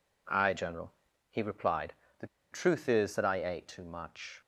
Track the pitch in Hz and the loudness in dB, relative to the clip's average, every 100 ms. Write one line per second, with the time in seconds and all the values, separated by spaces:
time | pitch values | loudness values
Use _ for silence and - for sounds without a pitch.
0 | _ _ - 95 98 92 87 85 82 _ | _ _ 0 4 4 2 -2 -4 -10 _
1 | _ _ _ - 107 - 101 80 76 - | _ _ _ -4 -4 0 2 2 -2 -10
2 | _ _ - _ _ - 175 151 - 113 | _ _ -16 _ _ 0 2 2 4 4
3 | 101 - 101 95 85 85 - - 87 85 | 4 2 0 0 -2 -4 -8 -14 -12 -10
4 | 80 - - - | -12 -12 -14 -14